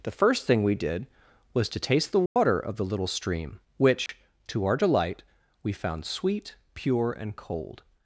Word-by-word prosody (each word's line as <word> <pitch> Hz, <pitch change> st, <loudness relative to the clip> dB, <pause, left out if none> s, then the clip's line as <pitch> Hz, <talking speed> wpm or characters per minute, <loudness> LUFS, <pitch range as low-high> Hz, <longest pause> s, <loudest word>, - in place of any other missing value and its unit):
The -, -, -7 dB
first 255 Hz, -, +4 dB
thing 120 Hz, -5 st, +5 dB
we 100 Hz, 0 st, +4 dB
did 100 Hz, -, -3 dB, 0.5 s
was -, -, +1 dB
to -, -, -5 dB
taste 150 Hz, +4 st, +2 dB
the 200 Hz, -, +5 dB
water 220 Hz, +6 st, +4 dB
of 110 Hz, -, -5 dB
the 105 Hz, -, -2 dB
little 95 Hz, 0 st, -2 dB
stream 85 Hz, -5 st, -4 dB, 0.2 s
which, 130 Hz, -2 st, +4 dB, 0.3 s
to -, -, -2 dB
our -, -, +3 dB
delight, -, -, +2 dB, 0.4 s
we 105 Hz, -, -2 dB
found 80 Hz, -4 st, -5 dB
sweet, 200 Hz, -, -2 dB, 0.2 s
pure 120 Hz, -3 st, +1 dB
and 110 Hz, -3 st, -8 dB
cold. 80 Hz, -4 st, -9 dB
110 Hz, 180 wpm, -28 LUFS, 95-145 Hz, 0.5 s, thing